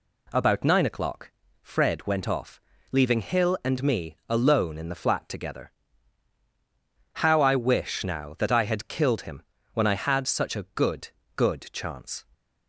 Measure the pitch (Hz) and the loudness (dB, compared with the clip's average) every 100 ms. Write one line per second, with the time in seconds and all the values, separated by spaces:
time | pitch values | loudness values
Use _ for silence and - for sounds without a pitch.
0 | _ _ - 127 117 104 143 185 135 - | _ _ -4 0 2 2 2 2 2 -2
1 | 78 - - _ _ _ - - 135 80 | -6 -6 -20 _ _ _ -6 0 0 0
2 | - 98 101 82 - - _ _ _ 131 | -2 -2 -2 -4 -6 -20 _ _ _ 0
3 | 123 117 - 180 180 185 131 127 139 107 | 4 2 2 2 2 0 -2 0 0 -2
4 | 82 - _ 117 127 139 87 78 82 87 | -4 -12 _ 2 4 4 2 -4 -6 -2
5 | 120 98 _ 85 78 67 65 _ _ _ | 0 -2 _ -8 -8 -10 -16 _ _ _
6 | _ _ _ _ _ _ _ _ _ _ | _ _ _ _ _ _ _ _ _ _
7 | _ - 160 160 135 135 117 113 - - | _ -2 2 4 4 2 2 2 0 -6
8 | 95 78 73 76 107 120 107 110 - - | -4 -4 -8 -4 0 0 0 -4 -6 0
9 | 143 113 - 71 _ _ _ - 107 98 | 0 0 -4 -12 _ _ _ 0 2 2
10 | - 135 131 - 143 113 92 - 120 76 | 0 -2 -2 -4 -4 -4 -8 0 0 0
11 | - _ _ - 117 76 - - 85 67 | -12 _ _ 0 0 0 -10 -8 -8 -8
12 | - - _ _ _ _ | -12 -14 _ _ _ _